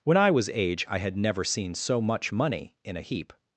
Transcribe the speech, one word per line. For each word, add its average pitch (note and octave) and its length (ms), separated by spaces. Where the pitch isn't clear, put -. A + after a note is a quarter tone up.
When E3 140
I G3+ 140
was B2+ 180
age, F2+ 400
I G2+ 80
had F#2+ 180
never G2+ 280
seen F2+ 320
so B2 260
much A2 320
money, G#2 440
in F#2+ 100
a D#2+ 60
heap. E2 340